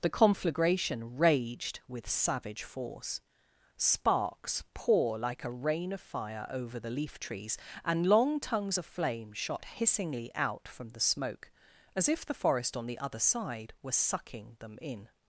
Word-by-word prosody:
The 170 - +2
conflagration 165 - +3
raged 135 -7 +2
with 120 -5 -9
savage 105 -2 0
force, 125 -2 -6 0.6
sparks - - +2
pour 110 -2 +3
like 120 +1 -4
a 120 - -4
rain 155 +9 -2
of 195 - -7
fire 105 0 -7
over 125 -2 -6
the 115 - -7
leaf 145 +4 -5
trees, 105 +2 -4 0.3
and 170 +1 +2
long 245 +9 +6
tongues 205 -8 0
of 175 - -6
flame 115 -12 -4
shot - - -4
hissingly 165 - +1
out - - -2
from 120 -3 -12
the 115 -1 -9
smoke, - - +1 0.4
as 190 - +5
if 315 +2 +1
the 290 - -4
forest 125 - +1
on 115 - -6
the 120 -1 -6
other 135 -5 -6
side 120 - +2
were 135 - -9
sucking 115 -1 0
them 110 -1 -14
in. 120 -8 -10
125 Hz, 155 wpm, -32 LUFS, 115-170 Hz, 0.6 s, long